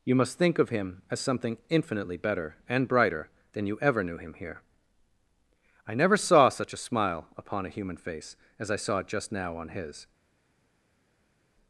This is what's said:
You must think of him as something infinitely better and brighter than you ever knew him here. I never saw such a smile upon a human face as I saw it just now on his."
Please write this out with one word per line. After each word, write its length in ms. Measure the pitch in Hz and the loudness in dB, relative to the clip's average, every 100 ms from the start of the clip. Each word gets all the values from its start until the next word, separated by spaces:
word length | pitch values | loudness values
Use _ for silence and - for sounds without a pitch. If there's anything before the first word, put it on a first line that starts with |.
You 120 | - | 2
must 220 | 127 123 - | 2 2 2
think 200 | 175 160 | 2 2
of 120 | 135 | 0
him 340 | 113 95 92 _ | -2 -6 -10 _
as 80 | 123 | -6
something 380 | - 123 120 113 _ | -4 -2 -4 -8 _
infinitely 480 | 160 151 107 90 87 | -2 0 -6 -6 -4
better 380 | 110 95 78 - - | -2 -2 -6 -12 -4
and 200 | 127 123 | -2 2
brighter 420 | 123 107 82 76 _ _ | 4 4 0 -10 _ _
than 140 | 107 101 | -6 -4
you 100 | 107 | 0
ever 220 | 143 113 | 0 2
knew 140 | 90 85 | -2 -6
him 160 | 85 | -12
here. 280 | - 85 78 _ _ _ _ _ _ _ _ _ _ _ _ | -12 -14 -14 _ _ _ _ _ _ _ _ _ _ _ _
I 100 | - | -8
never 220 | 113 180 208 | 2 4 4
saw 320 | - 165 123 | 8 8 8
such 220 | - 104 | 4 -6
a 60 | 101 | -6
smile 500 | - 120 101 82 - | -4 0 0 -2 -8
upon 300 | - - 104 | -20 -8 -6
a 40 | 92 | -6
human 280 | 104 95 85 | -6 -8 -8
face 380 | - 78 - - _ _ | -10 -10 -14 -20 _ _
as 100 | 104 | -6
I 60 | |
saw 240 | 101 - 98 | -4 -2 -4
it 80 | 87 | -2
just 240 | 104 - | -6 -6
now 260 | 101 90 82 | -6 -6 -8
on 120 | 82 | -10
his." 380 | 101 78 - - _ _ _ _ _ _ _ _ _ _ _ _ _ _ _ | -10 -10 -12 -20 _ _ _ _ _ _ _ _ _ _ _ _ _ _ _